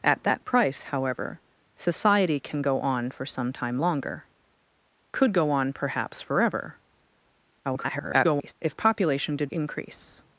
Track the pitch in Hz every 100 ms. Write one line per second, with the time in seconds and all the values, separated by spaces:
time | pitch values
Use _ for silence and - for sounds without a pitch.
0 | 151 143 - 214 - 247 160 - - 135
1 | 131 123 - - _ _ _ - - 170
2 | 214 202 180 147 - 147 139 135 135 127
3 | 123 - 135 - 123 - 120 123 175 147
4 | 71 82 - _ _ _ _ _ _ _
5 | _ - 262 185 151 143 135 135 139 131
6 | - - - 147 220 - - - _ _
7 | _ _ _ _ _ _ 139 127 - -
8 | 143 139 160 147 - - 156 - 220 220
9 | 175 139 - 147 147 170 151 - - -
10 | - - _